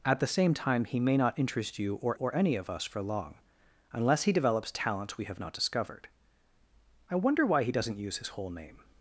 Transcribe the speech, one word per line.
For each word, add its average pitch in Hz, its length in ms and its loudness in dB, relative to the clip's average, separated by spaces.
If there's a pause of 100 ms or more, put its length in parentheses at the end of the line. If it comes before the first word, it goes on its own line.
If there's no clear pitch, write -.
At 135 160 2
the 139 80 2
same 180 280 4
time 120 300 2
he 123 140 -2
may 131 160 4
not 127 220 4
interest 123 400 -2
you 101 180 0
or 120 240 -2
or 127 220 -2
any 170 200 4
of 95 160 -4
us 85 140 -6
for - 180 -6
long, 98 320 -4 (580)
unless 120 300 2
he 208 100 2
develops 120 380 2
talents 101 480 -4
we 104 60 -6
have 92 140 -10
not 85 140 -8
discovered. - 560 -4 (1000)
I 180 40 -2
wonder 277 300 2
why 151 180 4
he 120 80 0
doesn't 113 280 -2
use 101 180 -6
his - 120 -10
whole 95 220 -8
name. 80 300 -12 (200)